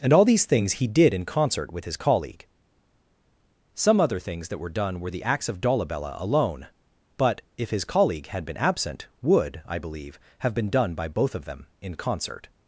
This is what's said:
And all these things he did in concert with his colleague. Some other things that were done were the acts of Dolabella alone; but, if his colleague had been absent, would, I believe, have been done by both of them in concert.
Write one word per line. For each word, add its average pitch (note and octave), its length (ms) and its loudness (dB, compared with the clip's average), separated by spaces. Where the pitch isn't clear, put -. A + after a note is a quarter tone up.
And C3 100 4
all F3+ 140 10
these A3+ 200 6
things G#2 280 2
he B2+ 140 -2
did C3 260 6
in F#2 120 -4
concert C#3+ 460 -2
with E2+ 140 -8
his E2+ 100 -6
colleague. F#2+ 520 -2
Some G#3 260 4
other A#2+ 180 2
things E2+ 300 -6
that F#2 80 -6
were E2+ 120 -8
done F#2 300 -2
were F2+ 120 -6
the F2 120 -8
acts C3 240 -2
of F#2+ 140 -6
Dolabella E2 580 -2
alone; G2 480 0
but, B2 240 2
if A#2+ 140 -4
his G2+ 160 -2
colleague G#2+ 420 0
had F#2 160 -6
been D2+ 140 -8
absent, A#2 500 -4
would, G#2 460 0
I F2 120 -6
believe, D2+ 420 -10
have A#2 160 -2
been G#2+ 160 -2
done A2 240 0
by E2 140 -4
both A#2 260 -2
of E2 100 -8
them C#2+ 220 -12
in F#2 160 -10
concert. - 520 -8